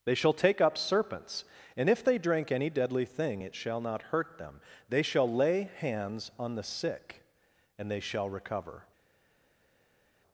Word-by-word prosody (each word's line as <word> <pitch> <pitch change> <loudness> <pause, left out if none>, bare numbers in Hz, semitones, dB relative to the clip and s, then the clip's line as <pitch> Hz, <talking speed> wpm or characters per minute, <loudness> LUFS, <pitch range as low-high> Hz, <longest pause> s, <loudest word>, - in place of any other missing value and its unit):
They 125 - +3
shall 155 +4 +5
take 190 +3 +4
up 155 - +6
serpents; 195 +7 0 0.3
and - - +2
if 230 -1 +5
they 255 0 +5
drink 165 -7 0
any 135 +4 +1
deadly 125 -4 +1
thing 125 -6 -3
it 95 - -11
shall 115 0 -4
not 115 -2 -4
hurt 160 0 -2
them: 75 -4 -14 0.3
they 130 +6 +3
shall 130 -5 +3
lay 160 +11 +3
hands 105 -6 -4
on 120 -1 -5
the 105 - -5
sick, 105 - -5 0.5
and 105 0 -8
they 105 -1 -2
shall 100 -1 -3
recover.' 95 -1 -8
125 Hz, 165 wpm, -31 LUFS, 105-160 Hz, 0.5 s, up